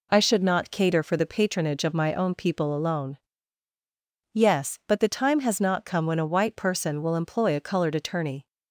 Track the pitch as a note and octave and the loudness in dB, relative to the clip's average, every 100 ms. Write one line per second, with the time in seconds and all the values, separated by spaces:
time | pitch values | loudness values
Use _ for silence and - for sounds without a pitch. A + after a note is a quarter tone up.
0 | _ G#3 - G#3 F#3 F3+ - - F#3 E3+ | _ 2 4 2 4 2 -2 0 2 2
1 | D3+ D#3+ D#3+ - G#3+ - D#3 C#3+ D#3+ D#3+ | 0 -2 -2 0 0 0 -2 0 -2 0
2 | D#3 E3 F#3 F3+ F3+ - D3+ D3 E3 D#3 | 0 0 -2 -2 -4 -2 -2 -2 -2 -2
3 | C3+ C#3 _ _ _ _ _ _ _ _ | -4 -10 _ _ _ _ _ _ _ _
4 | _ _ _ G#3+ A3 D3+ C#3 - - G#3 | _ _ _ 2 4 2 -2 -12 -2 0
5 | G#3+ - C4 D4+ B3+ G3 F#3+ F#3+ - F3 | 0 0 0 0 0 0 0 -2 -2 -2
6 | D#3+ E3 D#3 F3+ A3 - F#3+ F#3 E3 D3 | 0 -2 0 0 -2 -2 -4 -2 -4 -4
7 | E3 E3 E3 - A3 D3 - F#3+ E3 D#3 | -2 -2 -2 -2 0 0 -2 -2 0 -2
8 | - F3 D#3 C3+ _ _ _ | -4 -4 -4 -6 _ _ _